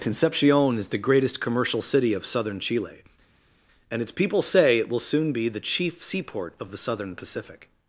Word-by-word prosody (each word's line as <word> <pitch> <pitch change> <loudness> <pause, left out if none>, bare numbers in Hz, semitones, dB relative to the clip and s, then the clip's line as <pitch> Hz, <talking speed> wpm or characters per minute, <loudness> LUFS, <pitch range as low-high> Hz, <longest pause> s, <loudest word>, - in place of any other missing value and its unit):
Concepcion 145 0 +3
is 100 - -3
the - - -3
greatest 135 +4 +1
commercial 120 -1 -2
city 120 -2 +1
of 95 - -7
southern 110 -5 -2
Chile, - - -4 0.9
and 115 0 -4
its 115 - -6
people 200 +3 -1
say 185 -11 +5
it 115 - -3
will 120 - -2
soon 150 +4 +1
be 115 0 -3
the 105 -2 -9
chief 175 +7 -1
seaport 190 -3 -1
of - - -13
the - - -12
southern 105 -5 -3
Pacific. - - -6
120 Hz, 185 wpm, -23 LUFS, 110-145 Hz, 0.9 s, say